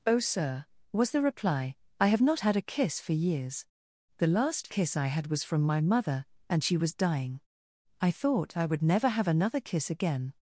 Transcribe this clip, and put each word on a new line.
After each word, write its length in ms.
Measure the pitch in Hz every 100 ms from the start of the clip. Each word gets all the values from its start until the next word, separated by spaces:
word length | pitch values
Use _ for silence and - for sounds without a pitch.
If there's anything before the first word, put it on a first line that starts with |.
| -
"Oh 100 | 240
sir," 480 | - 190 147 131 - - -
was 200 | 202 240
the 100 | 294
reply, 540 | 285 - 196 139 131 - - _
"I 80 | 196
have 160 | 214
not 200 | 262 320
had 160 | 214 202
a 60 |
kiss 380 | - - 214 -
for 140 | -
years. 520 | 156 175 151 127 135 - _ _ _ _ _
The 100 | 160
last 420 | 185 285 311 -
kiss 260 | 202 170 156
I 120 | 139
had 200 | 151 151
was 160 | 151
from 180 | - 156
my 180 | 151 156
mother, 460 | 160 233 190 135 - - _
and 160 | 165
she 140 | - 175
was 160 | 160
dying. 460 | - 180 147 127 131 _ _ _ _ _ _
I 120 | 185
thought 440 | - 285 247 - 170
I 100 | 165
would 160 | 156
never 240 | 156 196 254
have 180 | 220 185
another 320 | 160 208 285
kiss 300 | - 165 -
again." 440 | 165 180 135 131 - _